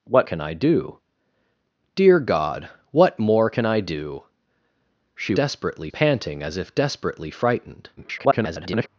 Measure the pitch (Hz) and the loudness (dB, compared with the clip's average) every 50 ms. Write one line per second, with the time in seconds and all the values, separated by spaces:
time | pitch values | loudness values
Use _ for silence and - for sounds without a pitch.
0 | _ - 120 127 - - 87 80 73 76 82 80 131 151 170 95 65 - - _ | _ 2 2 2 2 2 -6 -6 -6 -6 -4 0 2 2 2 2 0 -4 -14 _
1 | _ _ _ _ _ _ _ _ _ _ _ _ _ _ _ _ _ _ _ - | _ _ _ _ _ _ _ _ _ _ _ _ _ _ _ _ _ _ _ 4
2 | 196 190 180 165 131 101 90 78 76 76 64 65 78 - - _ _ _ - 151 | 6 6 6 6 4 2 0 0 0 -2 -4 -6 -10 -14 -20 _ _ _ 4 4
3 | 185 170 - - 110 107 110 110 110 113 - 123 113 110 110 110 98 90 80 73 | 4 4 4 0 2 4 4 4 4 2 0 0 0 2 0 0 -2 -2 -6 -6
4 | 76 73 69 71 - _ _ _ _ _ _ _ _ _ _ _ _ _ _ _ | -6 -8 -10 -12 -14 _ _ _ _ _ _ _ _ _ _ _ _ _ _ _
5 | _ _ _ - - - 104 - 139 143 - _ - 85 - - 78 78 - - | _ _ _ -10 -4 -2 0 0 0 -2 -4 _ -6 -8 -6 -6 -12 -12 -2 0
6 | 151 151 139 110 - 82 73 71 73 78 80 92 85 - _ 139 139 139 - - | 2 2 2 0 -4 -8 -10 -8 -8 -8 -6 -8 -8 -4 _ -2 -2 -2 -4 -6
7 | - 90 - - 80 78 - - - 120 120 - - - 65 - - - _ - | -6 -8 -6 -6 -12 -12 -6 -2 0 0 0 -2 -6 -12 -20 -20 -20 -20 _ -20
8 | - - - - - 135 135 - 110 - 85 85 87 87 90 113 120 - _ | -16 -14 -14 0 2 2 2 2 0 -4 -6 -8 -8 -4 -4 -4 -4 -4 _